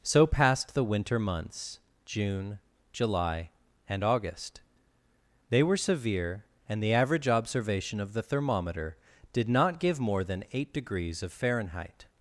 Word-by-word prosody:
So 155 Hz, +1 st, +8 dB
passed 130 Hz, -3 st, +4 dB
the 140 Hz, -, +2 dB
winter 105 Hz, +1 st, 0 dB
months, 90 Hz, -7 st, -5 dB, 0.3 s
June, 100 Hz, -1 st, -4 dB, 0.3 s
July, 85 Hz, -7 st, -1 dB, 0.4 s
and 100 Hz, +1 st, -3 dB
August. 115 Hz, -, -1 dB, 0.9 s
They 120 Hz, +4 st, +6 dB
were 190 Hz, +5 st, +4 dB
severe, 105 Hz, -, -1 dB, 0.2 s
and 105 Hz, 0 st, -3 dB
the 110 Hz, +1 st, +3 dB
average 135 Hz, +4 st, +3 dB
observation 110 Hz, -3 st, 0 dB
of 100 Hz, 0 st, -6 dB
the 115 Hz, 0 st, -2 dB
thermometer 90 Hz, -, -2 dB, 0.4 s
did 120 Hz, -2 st, 0 dB
not 150 Hz, +8 st, +4 dB
give 180 Hz, -4 st, +1 dB
more 100 Hz, -6 st, 0 dB
than 95 Hz, +1 st, -6 dB
eight 135 Hz, +3 st, -4 dB
degrees 90 Hz, -, -4 dB
of 90 Hz, -, -7 dB
Fahrenheit. 95 Hz, -3 st, -3 dB
110 Hz, 140 wpm, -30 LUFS, 95-130 Hz, 0.9 s, So